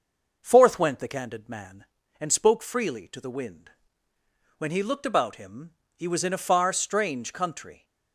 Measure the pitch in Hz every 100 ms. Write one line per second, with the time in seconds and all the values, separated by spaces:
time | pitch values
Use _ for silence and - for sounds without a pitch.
0 | _ _ _ _ - 240 247 - 160 123
1 | 120 135 120 110 107 110 95 98 - _
2 | _ _ 151 - 220 226 - 247 202 117
3 | 85 - 131 127 120 82 - _ _ _
4 | _ _ _ _ _ _ 156 180 208 285
5 | 269 175 117 - 95 110 165 _ _ _
6 | 175 170 180 180 - 180 180 185 - 202
7 | 202 131 113 - 180 - 90 73 _ _
8 | _